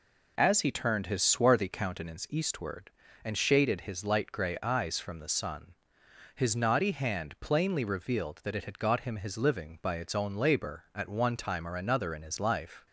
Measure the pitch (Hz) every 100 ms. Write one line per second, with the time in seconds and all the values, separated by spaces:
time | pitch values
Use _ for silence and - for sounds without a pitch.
0 | _ _ _ - 165 202 139 - 120 107
1 | 98 98 - - 120 117 98 - 98 87
2 | 85 85 - 156 156 - 78 - - _
3 | - - 113 104 - 143 139 92 - 92
4 | 101 107 - - 92 87 117 127 87 -
5 | - 82 78 - 92 76 87 - _ _
6 | _ - - - 123 117 117 123 202 147
7 | 131 95 78 - - 151 190 170 107 95
8 | - 120 78 80 104 98 - 104 110 120
9 | 127 107 98 98 139 110 78 85 95 85
10 | 85 104 104 101 143 143 76 76 _ 104
11 | 90 104 120 117 - 87 85 90 98 131
12 | 90 78 78 - 104 92 78 - _